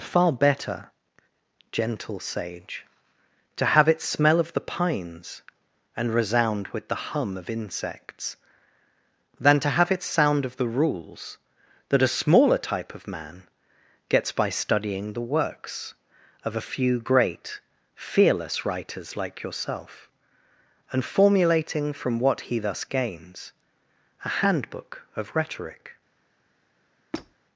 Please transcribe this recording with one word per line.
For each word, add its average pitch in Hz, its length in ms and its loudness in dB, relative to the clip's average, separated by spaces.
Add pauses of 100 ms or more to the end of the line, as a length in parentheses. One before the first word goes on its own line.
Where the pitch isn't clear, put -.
Far 180 320 2
better, 123 580 0 (800)
gentle 110 480 -4
sage, 90 680 -10 (680)
to 127 100 2
have 120 220 6
it 160 140 2
smell 156 400 2
of 156 100 -4
the - 160 -4
pines 90 760 -4 (520)
and 117 180 -2
resound 110 560 2
with - 180 -8
the - 240 -6
hum 107 260 -2
of 92 140 -8
insects - 840 -8 (1040)
than 143 200 6
to 143 100 -2
have 165 220 0
it 185 100 -2
sound 147 420 2
of 127 140 -8
the 123 100 0
rules 113 680 -4 (520)
that 139 120 4
a - 80 4
smaller 175 480 6
type - 380 -6
of - 120 -14
man 82 360 -10 (680)
gets - 240 2
by 107 160 2
studying 104 640 -2
the 117 140 -6
works - 680 -6 (500)
of 110 120 -4
a 113 120 -4
few 123 320 0
great, 117 600 2 (340)
fearless 107 720 2
writers 92 500 -6
like 95 280 -6
yourself, 95 680 -8 (840)
and 127 140 0
formulating 165 880 4
from 120 260 -2
what 123 220 2
he - 160 -4
thus 101 260 -2
gains 92 720 -6 (720)
a - 40 -4
handbook - 840 -2
of 110 200 -6
rhetoric. - 600 -6 (1600)